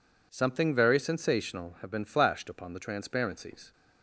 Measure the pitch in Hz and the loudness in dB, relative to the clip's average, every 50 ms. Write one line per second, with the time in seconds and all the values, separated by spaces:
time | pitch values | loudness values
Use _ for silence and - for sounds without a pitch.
0 | _ _ _ _ _ _ - - 127 127 127 - 165 160 143 123 117 117 131 143 | _ _ _ _ _ _ -2 -2 -2 0 2 0 0 2 4 6 6 6 6 4
1 | - - 165 160 - - 131 110 - - - 92 87 85 85 - - 95 104 110 | 2 -2 -4 -2 0 2 2 2 0 -4 -8 -8 -10 -10 -12 -14 -10 -6 -6 -6
2 | 107 - - 147 139 104 80 - - - 87 - 90 90 87 92 - - 104 101 | -6 0 2 4 4 4 2 -2 -10 -12 -12 -12 -12 -10 -10 -10 -8 -6 -6 -6
3 | 98 - - 127 123 101 87 - - 92 - - - - _ _ _ _ _ _ | -6 -4 -2 -2 -2 -2 -4 -8 -14 -16 -16 -16 -20 -20 _ _ _ _ _ _